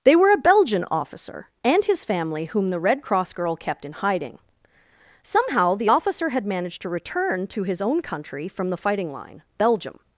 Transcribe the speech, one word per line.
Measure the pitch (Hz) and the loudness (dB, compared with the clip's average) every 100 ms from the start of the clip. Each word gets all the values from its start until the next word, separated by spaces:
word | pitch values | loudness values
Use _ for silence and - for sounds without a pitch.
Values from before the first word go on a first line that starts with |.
They | - | 8
were | 339 381 | 6 6
a | 403 | 6
Belgian | 339 403 302 196 - | 6 4 4 0 -2
officer | 160 - - - - - _ | -4 -4 -8 -10 -10 -16 _
and | 240 349 | 2 2
his | 415 359 | 2 0
family | - 185 160 156 | 0 -2 -2 -4
whom | 165 214 190 | -2 -2 0
the | 175 | 0
Red | 180 277 | 0 0
Cross | - 190 185 | 0 -2 -2
girl | - 175 | -4 -4
kept | 165 - 147 | -4 -6 -6
in | 143 | -10
hiding. | 151 196 185 139 - _ _ _ _ _ _ _ _ | -4 -2 -2 -6 -14 _ _ _ _ _ _ _ _
Somehow | - 415 508 262 180 | -2 -2 0 2 2
the | 202 214 | 2 2
officer | 269 403 - 330 | 2 2 -2 -2
had | 247 202 | -2 -2
managed | 185 180 - | -4 -6 -8
to | 185 | -6
return | 170 - 359 370 185 190 | -6 -4 -4 -2 -2 -4
to | 220 | -4
his | 190 175 | -4 -2
own | 202 330 | 0 -2
country | - 151 151 139 170 | -2 -8 -8 -10 -10
from | - 185 | -4 -4
the | 175 | 0
fighting | 202 202 170 | -2 -2 -4
line | 131 - - _ - | -8 -14 -20 _ 0
Belgium. | 220 214 - - _ | 2 2 -2 -14 _